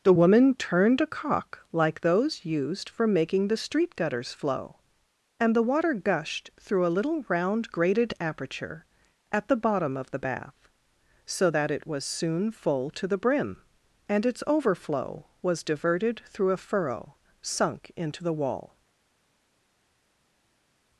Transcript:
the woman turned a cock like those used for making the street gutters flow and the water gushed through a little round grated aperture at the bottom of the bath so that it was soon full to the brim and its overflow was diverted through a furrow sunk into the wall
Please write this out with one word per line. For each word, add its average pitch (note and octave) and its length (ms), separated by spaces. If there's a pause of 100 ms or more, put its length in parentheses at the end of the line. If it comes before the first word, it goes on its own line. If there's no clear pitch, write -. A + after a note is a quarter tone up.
the F#3+ 100
woman G#3 440
turned G#3+ 460
a D#4 60
cock - 640
like D#3+ 300
those G#3 420
used D#3+ 440
for A3+ 200
making F#3+ 400
the A3 80
street E4 400
gutters C3+ 360
flow C3 440 (640)
and A3+ 160
the A#3 100
water D#4 260
gushed F3 680
through F3+ 260
a E3+ 100
little C#4+ 300
round F#3+ 460
grated G3 480
aperture D#3 680 (460)
at G#3 160
the C4 80
bottom F#3 400
of C3 160
the C#3 60
bath - 500 (580)
so F3+ 240
that D3+ 220
it - 120
was D3 200
soon F3+ 480
full C#3+ 380
to - 180
the F#3+ 100
brim A3+ 420 (480)
and G#3 160
its B3 220
overflow G#3 800 (160)
was F3 220
diverted F3 640
through F#3+ 240
a F3+ 40
furrow D3 600 (260)
sunk - 540
into D#3+ 260
the E3+ 100
wall C3 440 (2250)